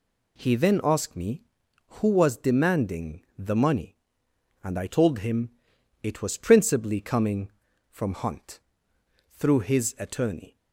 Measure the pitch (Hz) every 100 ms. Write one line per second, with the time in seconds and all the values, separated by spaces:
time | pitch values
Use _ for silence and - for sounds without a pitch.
0 | _ _ _ _ 131 120 180 202 147 156
1 | - 87 90 123 _ _ _ _ _ -
2 | 214 190 156 117 135 123 170 175 101 82
3 | 80 80 _ - 98 107 143 123 - _
4 | _ _ _ _ _ _ 95 92 95 -
5 | 165 123 110 113 120 _ _ _ _ _
6 | 107 - 98 - - 226 - 135 110 104
7 | - 120 110 101 98 _ _ _ _ -
8 | 104 92 110 - - - _ _ _ _
9 | _ _ _ - 147 139 95 135 117 -
10 | 98 - 120 80 - _ _